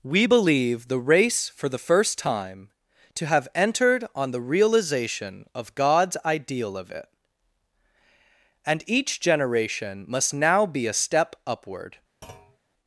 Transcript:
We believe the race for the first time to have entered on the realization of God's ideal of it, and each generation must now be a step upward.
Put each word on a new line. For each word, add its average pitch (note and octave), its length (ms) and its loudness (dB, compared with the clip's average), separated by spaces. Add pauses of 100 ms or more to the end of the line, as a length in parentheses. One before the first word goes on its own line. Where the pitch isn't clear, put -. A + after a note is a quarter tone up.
We E3+ 220 2
believe C#3+ 640 4
the B2+ 140 -2
race F3 480 2
for - 200 -8
the B2+ 100 -4
first F#3+ 400 2
time G2 520 -6 (440)
to E3 120 -6
have C#3+ 260 2
entered A#3+ 520 0 (100)
on C3+ 160 -4
the B2 100 -6
realization C3+ 1040 0 (100)
of A#2 180 -12
God's D#3+ 500 2
ideal C3 520 -4
of F#2 160 -12
it, - 140 -12 (1600)
and D#3 220 -2
each B3+ 320 -2
generation A#2 880 -2
must B2+ 260 -2
now E3 340 2
be C#3+ 200 -4
a A2 60 -2
step - 420 -2 (140)
upward. F#2+ 500 -10 (880)